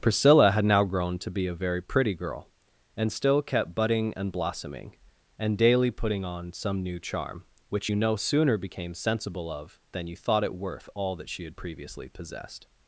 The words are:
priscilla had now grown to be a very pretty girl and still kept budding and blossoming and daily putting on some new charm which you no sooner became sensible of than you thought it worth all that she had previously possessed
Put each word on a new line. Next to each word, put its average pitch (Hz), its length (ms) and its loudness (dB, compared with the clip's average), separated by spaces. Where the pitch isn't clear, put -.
priscilla 127 480 8
had 101 160 4
now 104 180 6
grown 90 360 0
to - 100 -6
be 92 160 -2
a 90 80 -2
very 87 260 -2
pretty 113 360 0
girl 80 320 -8
and 110 160 -2
still 139 300 2
kept 95 320 -2
budding 110 420 0
and 98 140 -4
blossoming 82 640 -6
and 107 220 0
daily 123 320 6
putting 104 340 -2
on 87 280 -8
some 98 280 -2
new 90 180 -4
charm - 460 -6
which 101 220 -2
you 104 80 2
no 110 180 2
sooner 143 420 2
became 90 380 -8
sensible 92 560 -4
of 78 260 -10
than 87 160 -6
you 87 80 -8
thought 107 300 2
it 92 100 -4
worth 90 400 -8
all 95 220 -2
that 76 120 -12
she - 140 -10
had 78 140 -12
previously 73 500 -10
possessed - 580 -12